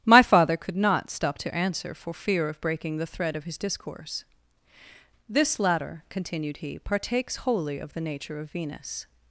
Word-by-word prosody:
My 240 +2 +13
father 165 -7 +7
could 190 +2 -7
not 200 -2 +3
stop 145 - -1
to - - -5
answer, 180 0 -1
for 170 - -9
fear 170 -3 0
of 155 0 -9
breaking 160 -1 -2
the 165 +1 -3
thread 165 -2 -3
of 155 - -5
his 165 -1 -8
discourse, 200 -2 -5 1.1
This 300 +5 +3
latter, 165 -4 0
continued 160 -6 -5
he, 145 - -8
partakes 240 +5 -1
wholly 170 - -1
of 145 - -11
the 165 - -5
nature 150 -1 -6
of 150 0 -10
Venus. 160 -4 -6
165 Hz, 175 wpm, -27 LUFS, 155-195 Hz, 1.1 s, My